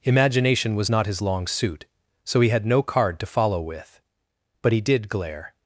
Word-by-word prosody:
Imagination 130 -3 +3
was 105 +1 -1
not 110 -2 +1
his 100 -2 -4
long 95 -2 -2
suit, - - -3 0.4
so 125 - 0
he 120 -1 +5
had 115 -2 0
no 125 +4 +3
card 115 -11 -1
to - - -6
follow 100 -5 0
with. 80 0 -12 0.6
But 120 - +2
he 110 - +2
did 110 -2 0
glare. 85 -8 -8
110 Hz, 190 wpm, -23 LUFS, 95-125 Hz, 0.6 s, he